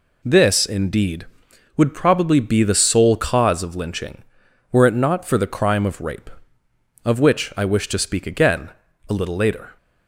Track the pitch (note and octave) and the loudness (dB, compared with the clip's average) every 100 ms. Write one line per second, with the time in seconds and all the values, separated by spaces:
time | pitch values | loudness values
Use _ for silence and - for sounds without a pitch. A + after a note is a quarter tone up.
0 | _ _ B2 F3 B2 - - G2+ G2 G#2 | _ _ 2 4 4 2 -2 -2 0 0
1 | G2 D#2+ - _ _ _ _ - D3 - | 0 -4 -14 _ _ _ _ 0 0 0
2 | E3+ F3+ E3 D3+ G#2+ A2 G#2 G2 - A#2 | 0 0 2 0 2 0 2 2 2 4
3 | A#2 A2 - B2 A2+ F2 F2+ F2+ E2+ F2 | 4 2 0 0 2 0 -6 -8 -10 -10
4 | - - _ _ _ _ _ B2 B2 A2+ | -12 -16 _ _ _ _ _ 4 4 4
5 | C3+ F3+ - A#2 G2 - G#2 G#2 G2+ - | 0 -2 -2 -2 -2 -2 0 0 -2 -4
6 | D#2+ - - - _ _ _ _ _ _ | -10 -10 -16 -20 _ _ _ _ _ _
7 | A#2 A#2+ D3 - - - G2 G2+ - G2 | -4 2 2 2 -6 -4 0 0 -2 -6
8 | - F#2+ - F2 D#3 E2 D#2+ - _ _ | -4 -6 -8 0 0 0 -8 -20 _ _
9 | - G2+ F2 F2 G#2+ - - _ _ _ | -8 -6 -4 -2 -2 -2 -14 _ _ _